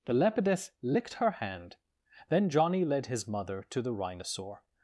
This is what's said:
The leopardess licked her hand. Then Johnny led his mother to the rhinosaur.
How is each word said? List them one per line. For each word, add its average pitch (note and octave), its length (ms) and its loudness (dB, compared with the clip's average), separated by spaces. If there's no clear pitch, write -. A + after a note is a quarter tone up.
The - 80 0
leopardess F#3+ 580 2
licked C3+ 340 0
her A3+ 160 2
hand. F#2+ 460 -8
Then F#3+ 200 4
Johnny E3+ 380 4
led C#3 220 0
his A2+ 200 -4
mother G2 420 -4
to B2+ 120 -2
the B2 100 -2
rhinosaur. F#2+ 720 -8